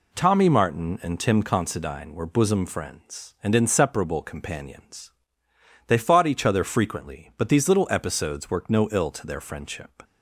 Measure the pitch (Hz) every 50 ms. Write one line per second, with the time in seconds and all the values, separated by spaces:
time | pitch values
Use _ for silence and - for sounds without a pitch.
0 | _ _ _ - 175 180 196 196 196 175 147 110 95 87 76 85 82 82 90 -
1 | - 87 85 - - - 110 107 104 - - 92 85 - - 90 80 78 73 71
2 | 71 73 76 87 - 82 _ 117 113 101 107 98 90 87 - 87 78 69 64 -
3 | _ _ - - - - _ _ - 101 107 117 117 113 - - 147 135 - 113
4 | 92 80 82 76 - - - 80 - - 85 73 69 67 - - _ _ - -
5 | - - _ _ _ _ _ _ _ _ _ _ _ _ _ _ _ - 120 113
6 | - - 170 175 175 156 131 - - 113 98 95 85 - - 120 107 - - 78
7 | 76 69 67 - - - _ - - - 147 143 135 180 190 196 175 - 104 92
8 | - 92 - - - 78 73 71 - - 92 87 - - 110 110 107 104 107 98
9 | 82 73 - - - 78 71 69 - - 76 73 73 - - - - - _ -
10 | - _ _ _